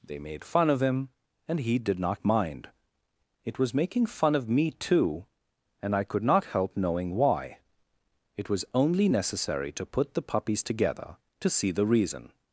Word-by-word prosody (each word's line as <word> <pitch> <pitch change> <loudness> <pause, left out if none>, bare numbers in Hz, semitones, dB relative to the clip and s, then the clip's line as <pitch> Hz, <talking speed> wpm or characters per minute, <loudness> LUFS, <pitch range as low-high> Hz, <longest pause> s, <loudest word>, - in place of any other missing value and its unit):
They 75 - -10
made 75 +1 -10
fun 170 -2 +3
of 140 -3 +3
him, 135 0 0 0.4
and 165 +1 -1
he 120 -2 0
did 100 -6 -2
not 95 +3 -3
mind; 95 - 0 0.7
it - - -8
was 130 -2 +1
making 185 - +1
fun 155 -7 +2
of 130 -6 -2
me 150 +7 +3
too, 90 - +1 0.6
and 100 0 -1
I 100 - +1
could 105 +1 -3
not 195 +11 +4
help 95 -1 -2
knowing 90 -1 -2
why; 140 +5 +1 0.8
it - - -7
was 100 -4 -1
only 170 +10 +4
necessary 70 - 0
to - - -6
put - - -2
the - - -1
puppies 105 -1 -2
together - - -2 0.2
to - - +1
see 100 - +2
the 100 +3 +1
reason. 105 - +1
110 Hz, 175 wpm, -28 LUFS, 95-140 Hz, 0.8 s, not